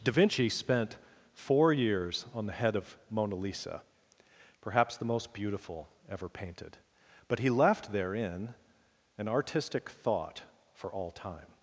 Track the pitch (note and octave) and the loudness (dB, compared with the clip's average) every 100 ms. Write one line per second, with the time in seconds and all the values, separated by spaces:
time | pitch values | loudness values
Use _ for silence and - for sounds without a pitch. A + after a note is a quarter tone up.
0 | B2+ A#2+ G3+ - A#2 - - B2 A2 - | 4 6 4 4 0 0 0 0 0 -6
1 | - - _ - - C#3 D#3+ D3 A#2 G2 | -20 -20 _ -20 2 6 6 6 4 2
2 | F2 - - A2+ G#2+ - A#2 G#2 F#2 - | 0 -6 -6 -6 -6 0 2 2 -4 -20
3 | _ A2 G#2 F#2 G2 F#2 F2 E2 - _ | _ -2 -2 -2 -4 -6 -10 -12 -14 _
4 | _ _ _ - - _ G#2+ A2 A#2+ - | _ _ _ -20 -20 _ 0 2 2 0
5 | A#2 A#2 - G#2 G#2 G2+ - E2 D#2 _ | -2 -2 -4 -6 -4 -4 -8 -12 -14 _
6 | - G2 F2+ - F#2 F2 E2 - _ _ | -12 -10 -8 -10 -12 -10 -16 -18 _ _
7 | _ - _ A#2 C3 A#2+ E3 G#3+ - G2+ | _ -20 _ 0 2 6 6 4 -2 -2
8 | F#2 G#2 G#2 F2 A2+ - _ _ _ _ | 0 -2 -4 -4 -8 -12 _ _ _ _
9 | _ - G#2 B2 C#3+ D#3 - - - - | _ -8 -2 0 0 -4 -2 -6 -6 -6
10 | B2 G2 D#2 - - _ _ - F#2 G2 | 0 0 -2 -12 -20 _ _ -12 -8 -6
11 | F2 - G2 D#2+ E2 _ | -8 -8 -12 -12 -18 _